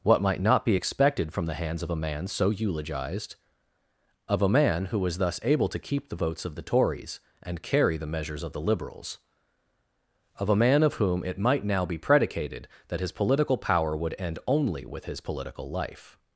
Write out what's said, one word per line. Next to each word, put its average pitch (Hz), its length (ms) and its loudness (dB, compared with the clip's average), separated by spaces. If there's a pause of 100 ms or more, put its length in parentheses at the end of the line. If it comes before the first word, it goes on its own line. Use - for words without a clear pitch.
What 98 180 6
might 95 200 0
not 110 240 4
be 107 100 4
expected 95 600 0
from 87 120 0
the 78 100 -2
hands 82 280 -2
of 85 80 -4
a 82 60 0
man 80 320 -4
so 98 220 0
eulogized? 78 840 -4 (920)
of 101 140 2
a 98 60 4
man 101 380 4
who 101 140 -2
was 90 160 0
thus 90 260 0
able 123 280 2
to - 80 -6
keep - 320 -4
the - 60 -6
votes 82 280 -2
of 80 100 -6
the 76 60 -8
Tories 85 600 -2 (220)
and 87 200 -6
carry 120 340 2
the 78 100 -6
measures 78 360 -4
of 76 100 -6
the 76 80 -6
Liberals? 80 600 -4 (1160)
of 98 140 -2
a 101 60 6
man 131 280 4
of 147 120 0
whom 90 280 2
it 90 140 -4
might 113 260 0
now 98 200 0
be 82 140 -4
predicated 80 720 0 (200)
that 90 120 -4
his 92 100 -2
political 131 480 2
power 80 380 0
would 80 240 -2
end 85 260 -4
only 123 400 0
with 67 200 -10
his - 160 -6
political 69 500 -6
life? - 480 -6 (180)